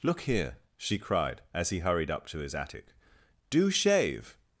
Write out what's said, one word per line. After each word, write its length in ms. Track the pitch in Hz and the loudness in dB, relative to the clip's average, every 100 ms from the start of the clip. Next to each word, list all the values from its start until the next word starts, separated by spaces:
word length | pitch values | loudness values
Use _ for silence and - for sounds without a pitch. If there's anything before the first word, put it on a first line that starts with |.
"Look 180 | 151 175 | 0 0
here," 360 | 139 110 69 - _ _ | 0 0 0 -6 _ _
she 200 | - 104 | -4 -4
cried, 440 | - 92 71 - - | 0 0 0 -4 -8
as 160 | 85 87 | -4 -2
he 100 | 92 | 0
hurried 300 | 90 85 78 | 2 2 0
up 180 | 76 - | -4 -6
to 120 | 78 | -8
his 160 | 71 | -6
attic, 320 | 73 71 - - - _ - _ _ _ | -6 -8 -12 -18 -20 _ -20 _ _ _
"do 200 | 151 196 | 2 4
shave!" 680 | 185 202 202 95 58 - - _ _ | 2 4 4 2 -4 -12 -20 _ _